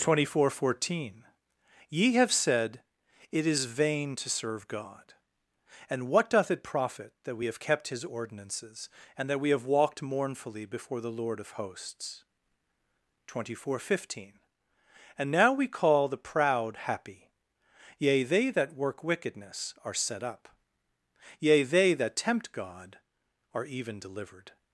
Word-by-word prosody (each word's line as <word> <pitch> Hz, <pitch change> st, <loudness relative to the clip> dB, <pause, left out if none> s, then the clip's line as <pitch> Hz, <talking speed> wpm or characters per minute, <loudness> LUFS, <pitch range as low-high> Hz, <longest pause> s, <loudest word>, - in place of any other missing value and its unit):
Twenty 150 Hz, -3 st, +4 dB
four 145 Hz, -3 st, +4 dB
fourteen 130 Hz, -, -2 dB, 0.6 s
Ye 215 Hz, +11 st, +4 dB
have 250 Hz, -1 st, +6 dB
said: 120 Hz, -, +3 dB, 0.5 s
It 160 Hz, -1 st, 0 dB
is 150 Hz, -5 st, +3 dB
vain 145 Hz, +2 st, 0 dB
to 130 Hz, 0 st, -3 dB
serve 110 Hz, -2 st, -3 dB
God, 105 Hz, -1 st, -11 dB, 0.8 s
and 125 Hz, -2 st, -3 dB
what 215 Hz, -, +5 dB
doth 215 Hz, -4 st, +4 dB
it 180 Hz, -, -1 dB
profit 125 Hz, -1 st, -4 dB
that 125 Hz, -, -7 dB
we 120 Hz, +1 st, -4 dB
have 115 Hz, -, -4 dB
kept 150 Hz, -1 st, 0 dB
his 125 Hz, -3 st, -6 dB
ordinances 110 Hz, -1 st, -9 dB, 0.3 s
and 135 Hz, 0 st, -4 dB
that 140 Hz, -1 st, -1 dB
we 145 Hz, -, +2 dB
have 135 Hz, -4 st, +2 dB
walked 145 Hz, +2 st, +3 dB
mournfully 135 Hz, -5 st, -5 dB
before 120 Hz, +4 st, -8 dB
the 115 Hz, 0 st, -6 dB
Lord 115 Hz, -1 st, -4 dB
of 105 Hz, -, -12 dB
Hosts? 100 Hz, -4 st, -10 dB, 1.0 s
Twenty 115 Hz, -, -7 dB
four 135 Hz, -2 st, -4 dB
fifteen 110 Hz, -, -4 dB, 0.8 s
And 140 Hz, 0 st, -2 dB
now 210 Hz, -, +7 dB
we 270 Hz, -1 st, +1 dB
call 150 Hz, -9 st, +4 dB
the 135 Hz, -, -5 dB
proud 130 Hz, -8 st, +1 dB
happy; -, -, -7 dB, 0.7 s
yea, 135 Hz, -3 st, +4 dB
they 205 Hz, -, +3 dB
that 140 Hz, -, +1 dB
work 140 Hz, +2 st, -4 dB
wickedness 160 Hz, -, -4 dB
are -, -, -7 dB
set -, -, -1 dB
up; -, -, -9 dB, 0.9 s
yea, 150 Hz, -1 st, +7 dB
they 180 Hz, +7 st, +6 dB
that 135 Hz, -8 st, -1 dB
tempt 230 Hz, 0 st, 0 dB
God 90 Hz, 0 st, -12 dB, 0.5 s
are -, -, -4 dB
even 120 Hz, -6 st, -8 dB
delivered. 95 Hz, +1 st, -13 dB
135 Hz, 145 wpm, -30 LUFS, 115-155 Hz, 1.0 s, now